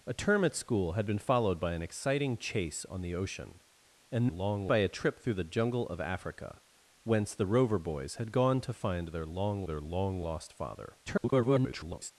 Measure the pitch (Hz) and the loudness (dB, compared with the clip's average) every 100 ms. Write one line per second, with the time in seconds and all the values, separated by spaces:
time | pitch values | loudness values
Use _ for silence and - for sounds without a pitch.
0 | - 123 - 208 170 - - 110 87 95 | -6 -2 2 4 4 0 0 2 2 0
1 | 104 104 - 123 107 85 85 85 85 - | 0 0 2 4 4 2 0 -2 -6 -4
2 | 139 139 139 117 - 113 82 - - 92 | -2 0 0 -2 -2 -2 -2 -6 -8 -6
3 | 90 87 95 - 53 - _ _ _ _ | -4 -2 -2 -4 -12 -16 _ _ _ _
4 | _ 117 123 85 98 104 95 117 95 - | _ 2 2 2 -2 0 4 4 4 2
5 | 156 - - 95 82 117 117 123 - 85 | -2 0 -4 -2 -2 0 0 0 -4 -4
6 | 80 90 80 - - - _ _ _ _ | -4 -4 -6 -10 -12 -14 _ _ _ _
7 | 113 110 104 - 95 117 127 101 82 73 | 2 2 2 0 4 4 4 2 0 -4
8 | 67 - 113 127 127 131 - 113 110 87 | -6 -6 -2 2 4 2 -2 -4 -2 -2
9 | 82 82 80 87 104 101 87 76 76 90 | -2 -6 -4 -2 0 0 -4 -4 -2 -2
10 | 98 92 85 78 - - 64 52 53 - | 0 -2 -4 -4 -8 -10 -10 -8 -14 -12
11 | - - - 131 120 135 131 - 80 - | -4 -2 2 2 4 4 2 -2 -8 -10
12 | - | -12